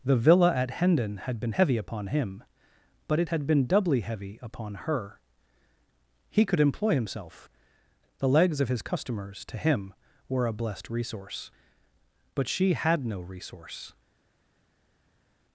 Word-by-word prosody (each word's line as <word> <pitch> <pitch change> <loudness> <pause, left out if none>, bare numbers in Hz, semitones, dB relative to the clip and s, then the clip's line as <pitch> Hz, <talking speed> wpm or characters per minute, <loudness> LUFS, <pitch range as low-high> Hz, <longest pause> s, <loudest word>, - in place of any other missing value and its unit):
The 135 +1 +4
villa 175 +8 +7
at 125 0 0
Hendon 130 - +1
had 125 -3 -4
been 115 +1 -2
heavy 135 - +3
upon 105 -2 -5
him, 115 -9 -3 0.6
but 155 - +2
it 170 -1 0
had 160 -4 -2
been 145 -4 +4
doubly 175 - +3
heavy 105 -1 -8
upon 110 -2 -9
her. 110 -5 -4 1.1
He 215 - +4
could 180 -6 +1
employ 200 +9 +3
himself. 105 - -4 0.7
The 135 - +1
legs 155 +1 +4
of 135 - +2
his 125 -3 -1
customers, 100 -5 -6
to - - -9
him, 105 -9 0 0.3
were 130 -2 0
a 115 - -1
blessed 110 -1 -6
resource. 115 -4 -6 0.8
But 135 -3 -1
she 185 +3 +2
had 160 -6 +1
no 100 -5 -4
resource. 90 -3 -11
125 Hz, 145 wpm, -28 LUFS, 105-155 Hz, 1.1 s, villa